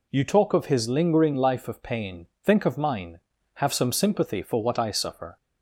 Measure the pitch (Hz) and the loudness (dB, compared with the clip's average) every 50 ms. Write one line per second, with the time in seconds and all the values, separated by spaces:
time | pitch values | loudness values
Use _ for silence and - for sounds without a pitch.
0 | _ _ - 135 135 - - 208 202 208 - 175 - - 143 123 110 117 127 147 | _ _ -2 -2 0 4 4 2 4 4 0 0 2 2 0 0 0 0 0 0
1 | 170 175 156 160 160 151 143 131 131 131 131 120 - - 110 - - - 123 117 | 2 4 4 4 4 2 2 0 0 0 0 -2 -6 -10 -12 -12 -8 -6 -6 -6
2 | 107 95 90 87 85 _ _ _ _ - 208 202 - - - 143 151 151 127 101 | -6 -8 -10 -14 -16 _ _ _ _ 2 2 4 4 0 -2 0 -4 -2 -2 -4
3 | 90 85 82 87 _ _ _ _ _ _ _ - 147 139 - - 135 123 120 - | -8 -10 -14 -18 _ _ _ _ _ _ _ -2 -2 -2 0 0 0 0 0 0
4 | - 208 190 - 160 - 117 95 82 - - 113 107 123 120 - 117 110 98 - | 0 0 0 0 -2 -2 -4 -8 -4 -2 -4 -2 0 0 0 0 -2 -2 -2 -4
5 | - 85 - - 87 85 87 _ _ _ _ _ | -4 -4 -8 -10 -14 -16 -16 _ _ _ _ _